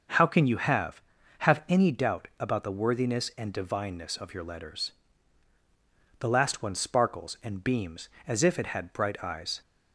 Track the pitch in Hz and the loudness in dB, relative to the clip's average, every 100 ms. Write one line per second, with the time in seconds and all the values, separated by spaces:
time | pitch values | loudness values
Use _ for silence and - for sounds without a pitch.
0 | _ - 165 180 135 110 - 120 80 - | _ 4 6 6 4 2 2 0 0 -10
1 | _ _ _ _ - 151 - 180 190 120 | _ _ _ _ 4 4 4 4 6 4
2 | 123 87 - _ 117 107 104 98 113 123 | -2 -2 -8 _ -2 -2 -2 0 0 2
3 | 123 120 - - 107 98 92 101 101 87 | 0 0 -4 -8 -8 -6 -4 -4 -4 -8
4 | 80 - 92 95 85 82 80 - - _ | -8 -10 -8 -10 -10 -10 -12 -10 -10 _
5 | _ _ _ _ _ _ _ _ _ _ | _ _ _ _ _ _ _ _ _ _
6 | _ _ 123 120 135 - 107 92 - 127 | _ _ 0 2 2 -2 -6 -6 0 2
7 | 117 87 80 - 117 98 110 127 90 82 | 2 0 -12 -12 -8 -4 -2 -2 -4 -12
8 | - - - 113 170 170 107 98 87 - | -20 -18 -6 2 2 2 -4 -6 -8 -4
9 | 104 101 90 80 85 - _ _ _ | -2 -2 -8 -8 -8 -10 _ _ _